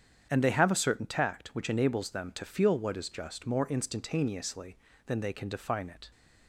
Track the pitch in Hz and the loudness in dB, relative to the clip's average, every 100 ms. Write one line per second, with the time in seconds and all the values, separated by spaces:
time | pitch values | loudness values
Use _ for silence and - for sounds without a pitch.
0 | _ _ _ 135 127 120 185 185 - 107 | _ _ _ 4 4 6 4 6 2 0
1 | 110 - 123 - - 117 - 113 135 117 | -2 0 0 -2 -10 -6 -2 2 4 2
2 | 95 98 90 - - - 202 147 107 95 | -4 -6 -6 -8 -8 2 4 4 0 -4
3 | 82 - 80 - 123 123 135 135 - 110 | -6 -8 -10 -8 -2 0 0 -2 -2 -6
4 | - 160 131 95 - 95 90 - _ - | -4 0 0 -2 -8 -10 -14 -18 _ -20
5 | - 117 104 - 104 98 - 110 90 - | -4 -2 -2 -4 -6 -6 -2 -4 -4 -12
6 | - _ _ _ | -20 _ _ _